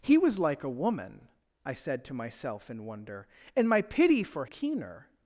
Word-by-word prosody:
He 290 +3 +7
was 320 - +3
like 155 -5 0
a 135 - -4
woman, 185 - -4 0.4
I - - -5
said 130 -5 -5
to 135 - -12
myself 115 -3 -8
in 110 -3 -11
wonder, 105 -2 -12 0.3
and 240 -3 +4
my 215 -3 +5
pity 300 - +5
for - - -7
keener. 290 -1 -6
155 Hz, 185 wpm, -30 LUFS, -, 0.4 s, He